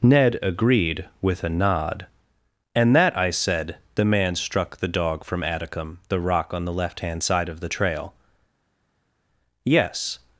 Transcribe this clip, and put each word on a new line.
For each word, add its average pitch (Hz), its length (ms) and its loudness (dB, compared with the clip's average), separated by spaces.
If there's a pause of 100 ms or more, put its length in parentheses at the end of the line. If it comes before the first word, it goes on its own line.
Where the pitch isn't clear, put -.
Ned 127 380 6
agreed 92 680 0 (140)
with 95 220 0
a 87 60 -2
nod. 85 580 0 (680)
"And 120 220 4
that 175 200 4
I 92 140 0
said 82 480 -2 (160)
the 107 120 2
man 98 280 2
struck - 440 -4
the 95 100 -4
dog 82 360 -2
from 90 180 -6
atticum 82 560 -8 (120)
the 92 100 -2
rock 87 360 -2
on 87 100 -4
the 87 80 -4
left 87 280 -4
hand 85 200 -4
side 87 300 -2
of 80 100 -12
the 85 80 -8
trail?" 82 480 -4 (1500)
"Yes." - 580 0 (180)